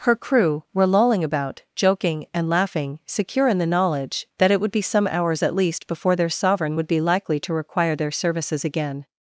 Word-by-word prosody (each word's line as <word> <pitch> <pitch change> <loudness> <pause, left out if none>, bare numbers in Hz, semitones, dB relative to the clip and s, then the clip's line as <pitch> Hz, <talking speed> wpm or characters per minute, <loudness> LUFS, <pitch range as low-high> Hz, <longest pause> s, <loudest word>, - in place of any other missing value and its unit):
Her 240 -1 +5
crew 170 - +1
were 190 0 +4
lolling 205 0 +4
about, 145 -3 -3
joking 185 -5 +1
and 170 -1 -2
laughing, 165 -5 -1
secure 265 +7 0
in 210 -7 +2
the 170 - 0
knowledge 170 -6 -1
that 185 - +6
it 200 0 +4
would 210 +1 -2
be 215 - 0
some 205 +1 +1
hours 170 -3 -1
at - - +1
least 180 -3 -1
before 180 +2 0
their 175 -1 +1
sovereign 165 -2 0
would 160 0 -3
be 160 -2 +1
likely 170 -2 +1
to 170 - -6
require 160 +1 -1
their 150 -1 -2
services 160 -2 -2
again. 145 -3 -4
170 Hz, 200 wpm, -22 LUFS, 155-190 Hz, -, that